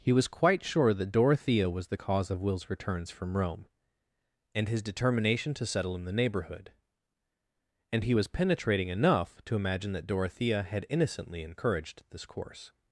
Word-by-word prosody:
He 125 - +3
was 125 0 +5
quite 175 +3 +3
sure 115 -10 +4
that 95 0 -4
Dorothea 115 -4 +4
was 90 +1 -6
the 100 - -4
cause 95 -1 -1
of 95 -2 -3
Will's 95 -3 -3
returns 95 -2 -5
from 90 0 -7
Rome, 90 -5 -2 0.9
and 105 0 0
his 110 0 -2
determination 115 +5 +1
to 130 -4 -5
settle 95 -3 -2
in 90 0 -8
the 90 - -6
neighborhood; 105 -7 -2 1.2
and 115 -1 +1
he 125 +1 +2
was 105 -3 +3
penetrating 110 - +1
enough 90 - +2
to - - -1
imagine 95 0 -2
that 85 -3 -7
Dorothea 100 +3 -1
had 100 +1 -5
innocently 135 - -2
encouraged 80 +1 -4
this - - -12
course. - - -12
100 Hz, 165 wpm, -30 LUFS, 95-120 Hz, 1.2 s, was